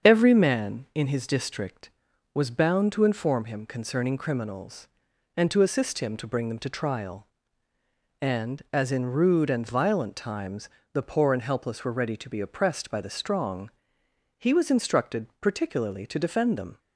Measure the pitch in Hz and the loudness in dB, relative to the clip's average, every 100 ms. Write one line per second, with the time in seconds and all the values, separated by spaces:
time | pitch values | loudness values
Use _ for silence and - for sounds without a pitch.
0 | 208 220 247 240 160 120 104 110 135 156 | 8 8 8 8 6 4 -2 -8 -6 -2
1 | 139 139 - 135 - - 95 _ - _ | 0 -2 0 -2 -2 -6 -8 _ -20 _
2 | _ _ _ 143 131 120 160 185 208 214 | _ _ _ -4 -2 0 2 4 2 4
3 | 214 202 160 127 113 107 107 117 110 127 | 2 2 0 0 -2 -10 -8 -8 -4 -2
4 | 123 135 - 131 107 98 95 - - _ | -2 -2 -2 -4 -4 -8 -12 -18 -20 _
5 | _ _ _ - 175 202 190 - 262 - | _ _ _ 0 2 4 4 2 -2 -4
6 | 117 107 113 120 117 113 131 - 151 123 | -6 -6 -4 -4 -4 -6 -8 -4 -4 -4
7 | 98 98 _ _ _ _ _ _ _ _ | -6 -12 _ _ _ _ _ _ _ _
8 | _ _ 139 120 113 139 - 143 131 131 | _ _ -2 0 -2 -8 -4 -2 0 -2
9 | 123 135 180 170 147 120 107 123 180 208 | 0 2 4 4 2 0 0 0 2 0
10 | 107 - 120 104 98 101 - _ _ 143 | -2 -8 -8 -6 -6 -8 -12 _ _ -6
11 | - 160 143 127 120 131 123 113 127 120 | -2 2 4 2 0 -2 -4 -6 -4 -2
12 | 117 110 123 107 98 - 190 - - 107 | -2 -4 -6 -6 -6 0 0 0 -6 -6
13 | 98 - - 202 117 92 104 _ _ _ | -6 -10 -4 -2 -2 -6 -10 _ _ _
14 | _ _ _ _ 240 320 320 254 - 151 | _ _ _ _ 2 2 4 0 2 0
15 | - 117 110 _ 208 - - 135 110 92 | 0 -8 -8 _ -4 -2 -4 -2 -2 -4
16 | 101 156 165 226 240 147 90 101 _ | -6 -4 -2 0 -2 -2 -6 -14 _